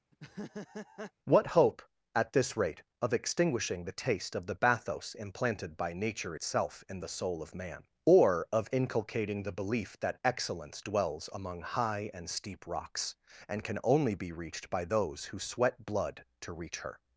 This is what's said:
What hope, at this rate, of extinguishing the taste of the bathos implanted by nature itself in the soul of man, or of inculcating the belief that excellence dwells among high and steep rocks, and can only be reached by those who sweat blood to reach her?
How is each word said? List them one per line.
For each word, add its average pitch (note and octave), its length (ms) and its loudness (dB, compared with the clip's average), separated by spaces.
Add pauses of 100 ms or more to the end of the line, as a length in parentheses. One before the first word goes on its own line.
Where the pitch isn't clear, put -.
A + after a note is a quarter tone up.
(1200)
What F#3 300 6
hope, C3+ 280 6 (340)
at A2+ 160 2
this B2+ 240 2
rate, F2 260 0 (180)
of B2 120 2
extinguishing A2+ 720 0
the F#2 100 -8
taste - 400 -2
of F2+ 120 -4
the G2 100 -4
bathos - 580 0
implanted G2+ 640 -4
by F2 160 -4
nature G2 420 -4
itself F2 560 -2
in F#2+ 140 -8
the E2 80 -8
soul F2+ 320 -4
of - 120 -10
man, F2 300 -10 (220)
or A2 480 8
of A2 180 0
inculcating A2 680 0
the G2 100 -6
belief G2+ 480 -4
that F#2 240 -2
excellence F2 560 -2
dwells F2+ 540 0
among F#2 300 -8
high G#2+ 520 -2
and F#2 160 -10
steep - 380 -10
rocks, - 480 -6 (320)
and G#2 160 -4
can G#2 180 -4
only C3 320 4
be F2 160 -6
reached E2 400 -10
by F2+ 140 -2
those F2 400 -2 (100)
who G2+ 60 -8
sweat - 440 0
blood F2+ 400 -4 (180)
to - 100 -10
reach E2 300 -8
her? - 180 -10 (160)